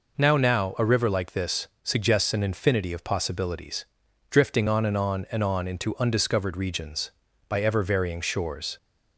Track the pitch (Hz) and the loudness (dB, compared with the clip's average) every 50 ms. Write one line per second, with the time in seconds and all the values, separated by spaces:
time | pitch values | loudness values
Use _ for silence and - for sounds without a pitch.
0 | _ _ _ - 143 147 151 143 131 123 123 107 98 95 - - 113 107 123 120 | _ _ _ 2 2 4 4 4 4 4 4 2 0 0 0 0 2 4 4 4
1 | 120 107 95 92 92 - _ 98 90 85 - - - - _ _ _ - - 120 | 4 2 2 0 -2 -2 _ -4 -2 -2 -4 -6 -8 -10 _ _ _ -4 -4 0
2 | 101 117 110 101 - - - 107 101 98 90 - - 147 127 110 90 90 85 85 | 2 4 4 4 2 0 0 0 0 -2 -4 0 2 2 2 2 -2 -2 -6 -6
3 | _ - 98 92 - - 90 90 95 90 85 80 78 73 - - - _ _ _ | _ -4 -2 -2 -2 -4 -4 -4 -2 -4 -4 -6 -8 -10 -12 -12 -12 _ _ _
4 | _ _ _ _ _ _ - 143 139 - - 120 107 107 107 110 110 107 101 101 | _ _ _ _ _ _ 4 4 4 6 2 0 2 2 2 2 2 0 0 0
5 | 98 98 98 95 92 - - 110 104 98 95 92 90 92 92 90 - 110 - - | 0 0 -2 -4 -6 -4 -2 -2 0 0 0 -2 -2 -4 -6 -4 -4 -4 -2 0
6 | 120 120 113 104 - - - 107 98 98 85 90 95 95 87 - 78 76 80 - | 0 0 2 0 0 0 0 0 0 -2 -4 -2 -4 -4 -4 -6 -8 -8 -8 -8
7 | - - _ _ _ _ _ _ _ _ 104 101 104 110 107 110 95 92 101 95 | -8 -8 _ _ _ _ _ _ _ _ -2 0 0 2 2 2 0 2 0 0
8 | 92 87 85 85 85 - - 101 87 80 71 71 - - - - _ _ _ _ | 0 -2 -4 -4 -6 -4 -4 -4 -4 -4 -6 -8 -8 -10 -10 -12 _ _ _ _
9 | _ _ _ | _ _ _